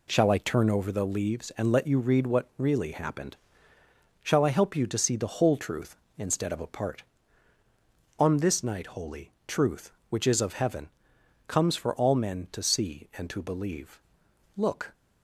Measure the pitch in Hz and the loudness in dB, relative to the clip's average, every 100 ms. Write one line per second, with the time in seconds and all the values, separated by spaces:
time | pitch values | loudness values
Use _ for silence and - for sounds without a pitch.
0 | - - 104 98 - 123 110 101 98 101 | 0 2 4 4 2 2 2 2 -2 -2
1 | 98 101 104 117 - - 113 123 147 135 | -2 -2 -2 -4 -8 -4 2 2 2 0
2 | 120 131 127 123 - - 135 139 78 78 | 4 2 4 0 -2 -4 0 0 -2 -6
3 | 78 - 69 - _ _ _ _ _ _ | -8 -8 -12 -14 _ _ _ _ _ _
4 | _ _ - 151 147 135 196 160 113 113 | _ _ 2 4 4 2 2 0 -2 0
5 | - 117 107 - 165 143 - 78 - - | -2 -2 -4 2 4 4 -4 -8 -10 -18
6 | _ - 95 - 90 80 80 - 101 - | _ -10 -6 -4 -4 -6 -8 -6 -6 -6
7 | _ _ _ _ _ _ _ _ _ _ | _ _ _ _ _ _ _ _ _ _
8 | _ - 151 151 175 - 123 101 82 - | _ 2 4 4 2 0 -4 -6 -8 -10
9 | 80 71 73 _ - - 127 76 - _ | -10 -10 -14 _ -8 0 0 0 -16 _
10 | _ 113 127 117 101 - 127 82 73 _ | _ 0 2 2 0 -2 -4 -4 -14 _
11 | _ _ _ _ - 160 170 - 120 - | _ _ _ _ 0 2 4 2 -4 2
12 | 127 135 107 92 87 - - - 98 73 | 4 4 0 -4 -8 -6 -2 -2 -2 -8
13 | - - 87 101 85 92 101 78 - - | -16 -10 -8 -6 -6 -6 -6 -8 -14 -20
14 | _ _ _ _ _ - 208 - - _ | _ _ _ _ _ -2 -2 -2 -12 _
15 | _ _ | _ _